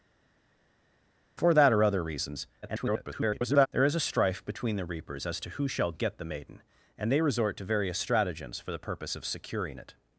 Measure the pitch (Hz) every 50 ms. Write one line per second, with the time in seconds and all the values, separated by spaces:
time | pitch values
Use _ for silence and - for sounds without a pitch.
0 | _ _ _ _ _ _ _ _ _ _ _ _ _ _ _ _ _ _ _ _
1 | _ _ _ _ _ _ _ - 160 170 160 151 143 131 117 104 107 104 98 92
2 | 82 80 78 69 - 73 73 71 - _ _ _ - - 110 110 - 123 107 -
3 | - 76 - - 110 110 104 - 120 107 139 143 135 - - 123 135 147 143 170
4 | - - - 123 104 95 98 - - - 104 - - 113 107 101 90 85 87 80
5 | 76 - 71 69 - 87 82 - - - - - 143 131 - - 107 85 82 -
6 | 117 104 - - 82 80 78 73 71 - 53 - - _ _ _ _ _ _ -
7 | 110 113 131 151 165 151 110 117 110 104 90 - 98 92 110 104 101 90 87 -
8 | - - 123 110 104 92 82 80 76 62 - - - - 85 82 - - 92 -
9 | 78 76 - 90 82 - - - - - 113 107 92 80 67 64 - - - _
10 | _ _ _